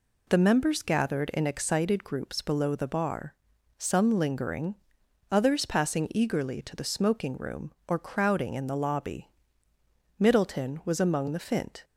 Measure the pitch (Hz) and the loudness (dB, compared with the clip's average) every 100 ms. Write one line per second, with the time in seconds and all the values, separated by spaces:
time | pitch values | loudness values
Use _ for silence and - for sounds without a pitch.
0 | _ _ _ 180 190 247 311 302 - 156 | _ _ _ 6 6 6 4 -2 0 0
1 | 139 143 147 - 147 - - 160 170 202 | 0 -2 -2 -2 -2 -2 -2 0 2 -2
2 | - 139 - - - 147 143 143 139 160 | -2 -6 -6 -8 -2 0 0 -2 -4 -2
3 | 160 - 147 _ _ _ _ _ - 185 | -4 -6 -10 _ _ _ _ _ 0 2
4 | 226 214 147 135 120 82 160 208 _ _ | 4 4 2 0 -4 -4 -6 -8 _ _
5 | _ _ _ 202 247 285 - 170 151 165 | _ _ _ 2 4 2 0 0 0 0
6 | 156 - 226 156 131 117 - - 135 - | -2 0 0 0 -2 -6 -10 -10 -8 0
7 | 202 220 143 - - 65 - _ - 170 | 0 0 -4 -6 -8 -8 -12 _ -4 -4
8 | - - 202 190 117 123 131 139 143 147 | -2 0 2 2 -2 -4 -4 -2 -2 -2
9 | - 73 - _ _ _ _ _ _ _ | -4 -10 -14 _ _ _ _ _ _ _
10 | _ _ 208 240 185 - 131 151 - 165 | _ _ 4 6 2 -4 -6 -6 -4 0
11 | 180 151 139 165 - 208 - - - | 2 2 -2 -6 -4 -4 -4 -12 -20